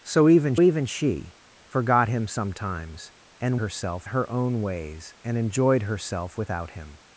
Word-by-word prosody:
So 155 Hz, -1 st, +5 dB
even 155 Hz, -5 st, +7 dB
even 165 Hz, -5 st, +5 dB
she 115 Hz, -, -3 dB, 0.3 s
forgot 120 Hz, -2 st, +3 dB
him 115 Hz, -2 st, -2 dB
sometimes, 95 Hz, -7 st, -7 dB, 0.3 s
and 125 Hz, 0 st, -1 dB
herself 95 Hz, -6 st, -5 dB
her 130 Hz, -1 st, -2 dB
own 125 Hz, -1 st, -1 dB
ways, 85 Hz, -5 st, -7 dB
and 120 Hz, 0 st, -3 dB
enjoyed 130 Hz, +2 st, +2 dB
herself 95 Hz, -3 st, -6 dB
without 85 Hz, -6 st, -5 dB
him. 75 Hz, -3 st, -16 dB
115 Hz, 140 wpm, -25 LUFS, 90-125 Hz, 0.3 s, even